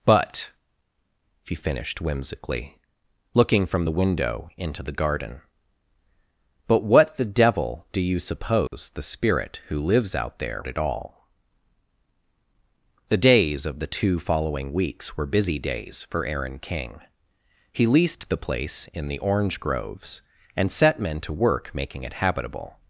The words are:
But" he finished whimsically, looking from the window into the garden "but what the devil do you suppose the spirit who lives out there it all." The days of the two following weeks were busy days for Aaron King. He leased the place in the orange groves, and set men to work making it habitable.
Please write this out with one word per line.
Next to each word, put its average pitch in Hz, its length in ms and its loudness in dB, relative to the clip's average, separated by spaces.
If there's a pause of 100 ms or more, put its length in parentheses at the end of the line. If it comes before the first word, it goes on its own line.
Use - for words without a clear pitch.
But" - 460 2 (920)
he - 100 -4
finished - 460 -4
whimsically, 69 800 -6 (540)
looking 113 320 6
from 87 200 0
the 82 80 0
window 80 640 0
into - 280 -6
the 76 80 -6
garden 71 500 -4 (1300)
"but 110 160 4
what 127 340 6
the 127 80 0
devil 101 680 2
do 98 80 0
you 90 200 0
suppose - 760 -2
the 76 80 -6
spirit - 580 0 (100)
who 76 100 -2
lives 92 340 2
out 60 240 -6
there 57 280 -6
it 65 120 -6
all." 71 500 -6 (1800)
The 107 80 2
days 87 480 4
of 73 160 -4
the 73 100 -4
two 92 260 0
following 78 540 -2
weeks - 460 -2
were 76 80 -2
busy 85 340 0
days - 500 -6
for 82 160 -4
Aaron 67 340 -6
King. 67 420 -8 (720)
He 117 140 4
leased 160 420 2
the 80 80 0
place 69 560 -2
in 76 160 -6
the 71 100 -4
orange 101 400 0
groves, 55 600 -4 (340)
and 95 160 0
set - 260 4
men 78 240 -2
to - 120 -8
work 85 420 0
making 69 300 -6
it - 100 -10
habitable. - 640 -4 (120)